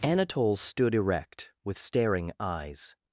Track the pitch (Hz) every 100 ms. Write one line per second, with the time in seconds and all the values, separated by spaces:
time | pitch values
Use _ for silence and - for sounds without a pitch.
0 | 143 180 190 143 113 101 - - 120 110
1 | 98 85 - - - _ 98 95 - 127
2 | 113 92 85 - 98 85 73 73 - -
3 | _